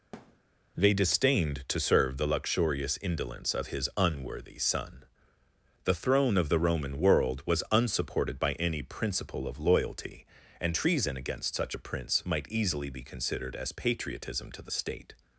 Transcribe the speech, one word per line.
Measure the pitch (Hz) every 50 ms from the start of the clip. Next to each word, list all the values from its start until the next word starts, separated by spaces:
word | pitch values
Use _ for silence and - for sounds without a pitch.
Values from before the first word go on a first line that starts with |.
| _ _ - - - - _ _ _ _ _ _ _ _ _
They | - 92 104
disdained | 104 95 98 - - - - 135 139 107 82 73 69 69 69 -
to | - 82
serve | - - 95 80 67 65 65
the | 67 76
luxurious | 73 73 71 - - - 92 85 80 71 69 69 67 -
indolence | - - 90 85 71 67 58 57 50 50 - -
of | 62 -
his | - - 69 65 - _
unworthy | - 95 87 78 69 65 58 58 60 58 50 50
son. | - - - - 67 53 50 - 65 - _ _ _ _ _ _ _ _ _ _ _ _ _ _ _ _
The | - 92
throne | - - 127 135 139 139 127 101
of | 95 82 73
the | 87 80
Roman | 82 85 85 78 73 69 67
world | 69 85 98 92 76 65 64 67 67 -
was | - 85 - - -
unsupported | 107 113 123 113 - - 76 - - - - - 67
by | 69 73 71 73
any | - 85 85 80 76
principle | 64 _ - - 113 107 95 - - - - 71 65
of | 65 65
loyalty; | 69 78 87 90 80 64 55 50 - - 50 50 - - _ - - - - - -
and | - 87 85
treason | - - 175 180 139 87 73 65
against | 65 65 69 65 - - - -
such | - - - -
a |
prince | - - - - 67 58 55 - - -
might | 90 82 78 73
easily | - 110 113 107 92 78 73 71 69
be | 65 64 62
considered | - - 62 - - 78 64 64 64 60
as | 58 64 - -
patriotism | - - 120 120 - - - 60 64 - - 62 60 58 53
to | - -
the | - -
state. | - - - - 65 - - - - _ _ _ _